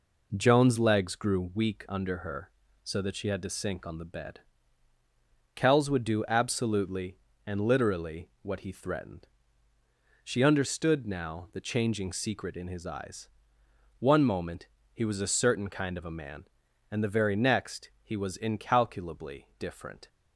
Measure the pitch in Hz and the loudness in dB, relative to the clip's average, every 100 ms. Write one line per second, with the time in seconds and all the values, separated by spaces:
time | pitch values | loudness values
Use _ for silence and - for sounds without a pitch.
0 | _ _ _ 98 120 120 127 113 113 104 | _ _ _ 2 6 8 8 6 4 4
1 | 92 - 104 95 90 98 110 104 - 98 | 2 -4 0 0 -2 -2 -2 -2 -6 -4
2 | 92 90 87 69 - _ _ _ - 104 | -4 -4 -6 -10 -12 _ _ _ -6 -4
3 | 98 - 107 98 92 - 107 90 87 82 | -4 -4 -4 -4 -4 -6 -6 -6 -8 -10
4 | 82 85 76 - _ _ _ _ _ _ | -10 -10 -12 -14 _ _ _ _ _ _
5 | _ _ _ _ _ - 127 147 143 135 | _ _ _ _ _ 0 4 4 4 0
6 | 113 107 107 113 123 - 120 104 92 92 | 0 -2 2 0 0 -2 0 0 0 -4
7 | 92 - _ _ - 101 107 131 113 90 | -6 -12 _ _ -6 -2 2 4 4 0
8 | 82 80 87 _ 101 92 95 - - 80 | -6 -10 -14 _ -8 -6 -8 -10 -6 -6
9 | 52 - _ _ _ _ _ _ _ _ | -6 -18 _ _ _ _ _ _ _ _
10 | _ _ - 123 139 147 127 - 160 151 | _ _ -6 4 6 4 2 0 0 0
11 | 110 92 82 80 90 98 - 123 113 104 | -2 -6 -6 -10 -10 -10 -4 0 0 0
12 | 92 - - 104 92 85 90 90 85 71 | -4 -4 -6 -6 -8 -8 -8 -8 -8 -10
13 | - - - _ _ _ _ _ _ _ | -12 -16 -18 _ _ _ _ _ _ _
14 | 120 156 135 95 85 85 - _ _ - | 4 6 6 2 -4 -10 -14 _ _ -4
15 | 110 101 98 - 123 110 98 - 95 87 | -2 0 0 2 2 2 -4 -4 -4 -4
16 | 82 82 71 73 - _ _ _ _ 107 | -8 -10 -10 -14 -18 _ _ _ _ -2
17 | 107 107 107 101 131 113 - - - _ | 0 2 2 4 4 4 0 -16 -16 _
18 | _ 107 98 90 110 107 - 123 113 - | _ -4 -4 -4 -4 -4 2 4 4 -4
19 | 87 76 76 69 _ _ 90 - 69 50 | -10 -10 -12 -12 _ _ -8 -8 -14 -14
20 | - _ _ | -20 _ _